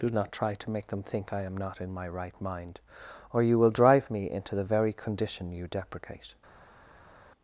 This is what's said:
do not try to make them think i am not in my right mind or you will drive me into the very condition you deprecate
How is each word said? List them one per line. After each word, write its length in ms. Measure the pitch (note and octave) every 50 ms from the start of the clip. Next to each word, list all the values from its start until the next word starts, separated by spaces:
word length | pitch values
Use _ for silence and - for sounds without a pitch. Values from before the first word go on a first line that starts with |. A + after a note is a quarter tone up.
do 80 | - A#2+
not 220 | A#2 G#2+ G2 -
try 240 | - - A2 G#2+ G2+
to 140 | - - A2+
make 160 | A2 G#2+ -
them 160 | - G#2+ G2 G2
think 280 | - - G#2+ F#2+ -
i 120 | G#2 G2+
am 160 | F#2+ F#2 F#2+ F#2+
not 240 | G2 F#2+ F#2 -
in 100 | F#2 F#2+
my 160 | F#2 F2+ F#2 E2+
right 240 | E2+ F2+ F2+ F2+ - -
mind 400 | G2 F#2+ F#2 F2 F2 F2 F2 - _ _ - - - - - - - - -
or 80 | A#2+
you 160 | A#2 A#2 A#2 A2+
will 120 | A#2 A2+
drive 400 | A2 B2 A#2+ B2+ C#3 C#3 - -
me 200 | A2+ G#2 G2 F2
into 260 | - G2 - - G#2+
the 80 | G2 G2
very 300 | F#2+ A2 G#2+ A2 A2 G#2+
condition 580 | - - A2+ G#2 F#2+ A2 - - - F#2 F2
you 160 | F2 F2 F2 E2+
deprecate 680 | - G2 F#2 - - D#2+ - - - - - - - _ _ - - - - - - - - - - - - - - - - - - _